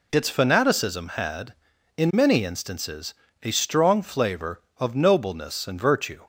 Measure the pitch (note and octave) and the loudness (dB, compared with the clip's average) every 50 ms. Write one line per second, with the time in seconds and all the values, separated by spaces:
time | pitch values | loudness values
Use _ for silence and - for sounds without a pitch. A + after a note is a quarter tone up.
0 | _ _ - D3+ - - - - C3 B2+ D3+ G#3+ B3+ F3 D#3 - - G2+ F2 F2+ | _ _ -2 0 0 0 0 2 4 4 4 4 4 2 0 0 -2 -4 -6 -8
1 | E2 E2 - - F#2+ D#2 D#2 E2+ G#2 - - _ _ _ _ _ _ _ _ - | -10 -8 -6 -6 -6 -4 -6 -8 -12 -14 -16 _ _ _ _ _ _ _ _ 0
2 | D#3+ E3 F3+ A3 C#4 C#4+ A#3+ B2+ G2+ F2 F2 - - - F#2 E2 - - D#2 D#2 | 0 2 4 4 4 4 4 2 0 -2 -6 -8 -8 -10 -8 -8 -10 -10 -10 -12
3 | D#2 - - _ _ _ _ _ - - - - - - - D#3 D#3+ F3+ G3+ G#3+ | -14 -14 -16 _ _ _ _ _ -6 -4 -2 -2 -2 0 2 4 4 4 4 2
4 | F#3 - - C#3+ A#2+ G2+ F#2 E2 E2 E2 F2 - _ _ _ _ B2+ A#2+ A#2 C3+ | -2 -4 -2 0 0 0 0 -4 -6 -8 -8 -10 _ _ _ _ -4 -2 0 2
5 | D#3+ G3 G3 E3 G#2+ F#2+ E2+ D#2+ D2 D2+ - - - G#2 F#2 E2+ G#2+ C#3 D3 - | 4 4 4 4 2 -4 -8 -8 -10 -10 -8 -8 -8 -8 -8 0 2 2 2 2
6 | - - D#2+ D#2 - | 0 -8 -10 -14 -18